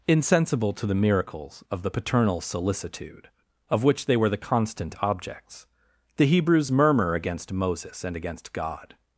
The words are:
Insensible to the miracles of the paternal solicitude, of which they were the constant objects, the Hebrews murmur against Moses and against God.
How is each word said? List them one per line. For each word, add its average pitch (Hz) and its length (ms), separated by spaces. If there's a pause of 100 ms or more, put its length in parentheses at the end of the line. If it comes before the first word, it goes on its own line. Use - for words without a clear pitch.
Insensible 156 640
to - 140
the 101 80
miracles 98 720
of 90 140
the 98 80
paternal 107 500
solicitude, - 880 (400)
of 113 160
which 139 220
they 127 100
were 110 140
the 101 80
constant 107 680
objects, - 640 (500)
the 151 100
Hebrews 156 460
murmur 131 440
against 85 380
Moses 92 520
and 90 100
against 82 380
God. 80 420 (240)